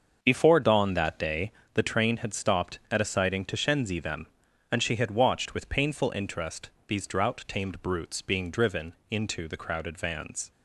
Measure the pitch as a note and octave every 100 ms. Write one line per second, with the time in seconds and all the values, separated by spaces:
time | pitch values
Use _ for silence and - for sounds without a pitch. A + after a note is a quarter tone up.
0 | _ _ - B2+ D#3 E3 A#2 G#2+ G2 F2
1 | D#2+ - D#2+ D#2 F#2+ - _ - - A#2
2 | A2 A#2 A2 - - F#2 E2+ - _ G#2+
3 | G#2 - F#2 F#2+ F#2 G#2+ - D3 A2 E2+
4 | D#2+ D2 E2 _ _ _ _ A#2+ - A2
5 | A2+ G#2 B2 E2+ - G#2 - - D3 D3
6 | C3+ G2+ G2 - E2 - - _ _ G#2
7 | - F#2+ A2 - - G#2 G2 F2+ F2+ F2+
8 | D#2 - - F#2 F2+ E2 A#2 F2 D#2+ -
9 | _ G#2+ G#2+ - E2 - - E2 D#2+ D#2
10 | F2 D#2 C#2+ - - _